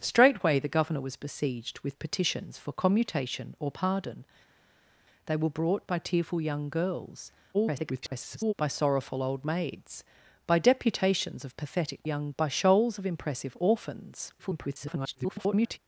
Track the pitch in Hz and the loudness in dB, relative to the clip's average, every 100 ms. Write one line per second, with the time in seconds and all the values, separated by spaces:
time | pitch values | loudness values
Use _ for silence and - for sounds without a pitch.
0 | - - 262 226 170 139 143 160 156 151 | 2 8 8 6 2 2 2 0 0 -2
1 | 131 - 143 - 143 120 - - 143 - | -4 -8 -10 -4 -2 -2 -8 -8 -8 -6
2 | - - 175 - 117 - - - 185 202 | -6 -2 -2 -2 -8 -10 -10 0 2 2
3 | 233 151 127 - 123 - 147 - 185 196 | 2 -2 -4 -8 -10 -6 -6 -2 -2 -2
4 | 139 113 - _ _ _ _ _ _ _ | -6 -12 -16 _ _ _ _ _ _ _
5 | _ _ - 156 156 147 165 190 - 175 | _ _ -4 0 0 2 0 0 -2 -4
6 | - 170 165 170 156 147 147 165 185 143 | 0 0 0 -2 -2 -2 -2 -2 -2 -4
7 | - - - _ _ 196 220 135 151 131 | -8 -14 -18 _ _ 0 0 0 -2 -4
8 | - 127 - - 220 202 151 - 147 135 | -4 -10 -10 -4 -4 0 -2 2 2 2
9 | - 135 131 135 143 170 165 - - - | 0 -4 -2 -2 -2 -2 -2 -6 -14 -16
10 | - - - _ - 170 233 262 226 - | -16 -20 -20 _ 2 6 8 6 2 2
11 | 190 190 - 131 131 - 151 - 156 135 | 2 2 -2 -6 -10 -8 -4 -2 -2 -4
12 | 151 147 147 - 156 - 190 190 240 208 | -4 -2 -4 0 0 4 6 6 4 -2
13 | 190 165 - 131 135 - 185 226 - - | -6 -4 -4 -4 -8 0 2 2 0 -10
14 | - 131 - _ - 160 143 - 143 139 | -12 -14 -14 _ -6 -4 -6 -6 -6 -4
15 | 135 - 156 - 208 202 226 - | -6 -4 -6 -2 0 2 0 -2